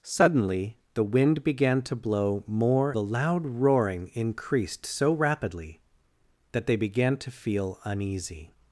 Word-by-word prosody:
Suddenly 105 - +2 0.2
the 110 - +1
wind 135 +8 +3
began 135 -3 +2
to 130 +2 -5
blow 100 -3 -1
more 125 +6 +2
the 110 -6 -2
loud 145 +11 0
roaring 120 -9 +1
increased 115 -2 -3
so 145 +3 +2
rapidly 95 - -2 0.7
that - - -3
they 115 - +3
began 125 +5 +1
to 135 -3 -10
feel 100 -7 -4
uneasy. 95 -5 -6
115 Hz, 130 wpm, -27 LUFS, 100-135 Hz, 0.7 s, wind